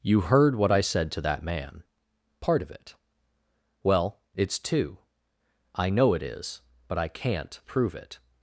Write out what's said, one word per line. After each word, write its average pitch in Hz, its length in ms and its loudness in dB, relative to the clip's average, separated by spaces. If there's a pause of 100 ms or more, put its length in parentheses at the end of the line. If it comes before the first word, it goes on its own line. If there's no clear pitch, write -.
"You 104 200 4
heard 135 340 4
what 104 160 2
I 101 100 4
said 82 320 -2
to - 80 -6
that 76 220 -2
man?" 82 400 -8 (560)
"Part 165 220 0
of - 100 -12
it." - 240 -18 (880)
"Well, 95 360 2 (160)
it's 98 240 -2
two. 98 380 -4 (800)
I 92 140 -2
know 110 240 2
it 78 100 -2
is, - 380 -10 (260)
but 85 100 -4
I 85 100 -4
can't - 580 -6
prove 123 300 0
it." - 240 -16 (240)